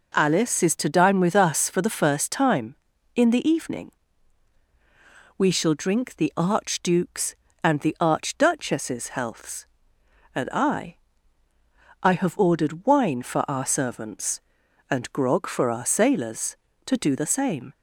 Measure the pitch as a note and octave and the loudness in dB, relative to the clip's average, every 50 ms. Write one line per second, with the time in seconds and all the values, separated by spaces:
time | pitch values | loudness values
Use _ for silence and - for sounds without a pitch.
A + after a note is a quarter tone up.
0 | _ _ - F#3 D#3 D3 D3+ F#3 A#3 - - - F#3+ E3 - - - D#3+ D3 F#3 | _ _ 0 0 2 4 4 2 2 0 0 0 0 0 0 0 -2 0 4 6
1 | F3 G3 G3 F#3+ F3+ F3 - G3+ F#3+ D#3+ C#3 - - - - G3 F3+ A3 - - | 6 6 6 4 2 4 4 4 4 4 2 -2 -4 -2 -2 -2 -2 -2 -2 0
2 | F3+ D3+ C#3+ D3+ - - - - C#4 C4 G#3+ C#3 A2 A2 C#3 _ _ _ _ _ | 0 0 2 0 -2 -6 0 0 2 2 2 0 -2 -6 -14 _ _ _ _ _
3 | _ _ _ A#3+ B3 A#3 A3+ B3 - D#4 D#4+ D#4+ - - - - - - _ _ | _ _ _ 2 2 4 4 2 2 2 0 0 -2 -6 -10 -10 -10 -14 _ _
4 | _ _ _ _ _ _ _ _ _ _ _ _ _ _ _ _ _ _ _ _ | _ _ _ _ _ _ _ _ _ _ _ _ _ _ _ _ _ _ _ _
5 | _ - - - - _ _ - F#3+ F#3+ E3+ - - E3+ D#3 - - F#3+ G3 A#3+ | _ -20 -20 -20 -20 _ _ 0 2 2 2 2 0 0 0 0 0 -2 -2 -2
6 | B3+ - - - D#3+ - _ - E3 F#3 G#3+ - - - - - - F3+ F3 F3 | -2 -6 -4 -2 -2 -2 _ -2 0 0 0 -2 -2 -4 -8 -4 0 2 2 2
7 | F3+ - _ - - - - _ _ _ _ _ - E3 D#3 C#3+ - D#3 - _ | 0 -2 _ -6 -6 -6 -8 _ _ _ _ _ 0 0 0 2 0 -2 0 _
8 | F3 D#3+ D#3 - - - - _ C#4 E4+ F4 D4 - - E3 C#3+ - - C3 A#2 | 2 2 2 0 -2 -10 0 _ 2 2 2 -2 -4 -4 -4 -4 -4 -8 -8 -8
9 | - - - C3+ B2 A2+ G#2+ - - - - - - _ _ _ _ _ _ _ | -8 -8 -6 -6 -6 -6 -8 -12 -16 -14 -16 -16 -16 _ _ _ _ _ _ _
10 | _ _ _ _ _ _ _ D3 B2+ - - F#3+ B3+ D4+ G3+ - - F3 - _ | _ _ _ _ _ _ _ -6 -6 -4 -2 0 0 0 -2 -4 -8 -12 -18 _
11 | _ _ _ _ _ _ _ _ _ _ _ _ _ _ _ _ _ - - _ | _ _ _ _ _ _ _ _ _ _ _ _ _ _ _ _ _ -20 -20 _
12 | - F#3 F#3 - G3 F3 - - G3+ F3 E3+ D#3+ D#3+ C#3+ D#3+ D#3+ - C4 C#4+ C#4+ | 2 2 2 2 0 -4 0 2 2 2 4 2 0 -2 -4 -4 2 2 4 4
13 | C4 E3 C3 B2 B2 - - D3 - - C#3+ C3 C3 - - - C3+ B2 A2 - | 4 2 -2 -4 -6 -4 -4 -2 -2 -2 -2 -4 -2 -2 -2 -2 -2 -4 -4 -8
14 | A2+ A2 - - - - - - _ _ _ _ _ _ _ _ _ _ C#3+ B2+ | -12 -12 -10 -8 -6 -6 -6 -8 _ _ _ _ _ _ _ _ _ _ -4 -4
15 | A#2+ - - - C3 B2 D3+ F#3 - - - - D3 A#2+ A2+ A#2 B2 - - - | -4 -6 -4 -2 0 0 0 0 -2 -6 -2 -2 0 0 -2 -2 -2 -2 0 2
16 | G#3 C#4 C#4 F3 A#2 A2+ A2 - - - - _ _ _ _ _ _ - C4 A#3+ | 2 2 2 0 -2 -6 -8 -8 -10 -10 -10 _ _ _ _ _ _ -4 -4 0
17 | - D#3+ C3+ - - - - - C#4 C4+ F3+ B2+ B2+ C3 - _ | 0 0 0 0 -2 -4 -2 -2 -2 -2 -4 -6 -8 -14 -18 _